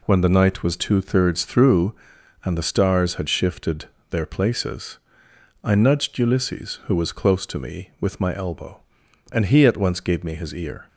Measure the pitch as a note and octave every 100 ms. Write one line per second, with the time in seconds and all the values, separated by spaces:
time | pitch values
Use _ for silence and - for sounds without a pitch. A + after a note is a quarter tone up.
0 | - F#2+ F2 F#2+ F#2+ - F2 F2 - G2+
1 | - F#2+ F2+ E2+ - - C3+ F#2 F#2+ -
2 | - _ _ _ F#2+ E2+ - - F#2+ F#2
3 | F2+ - D#2 - F2+ - - D#2 - _
4 | _ E2+ D#2 - G2+ A#2+ - - - -
5 | _ _ _ _ _ _ - G2+ A#2+ C#3+
6 | - - A#2+ B2+ - - - - - F2
7 | E2 - G2+ F#2 - - B1+ E2 F#2 _
8 | G2 - F#2 F#2 F#2 E2 - - _ _
9 | _ _ - A#2 G2 C#3+ C3+ F#2 F#2+ F2
10 | - F2 E2+ D#2 E2 D2 D#2+ A1+ -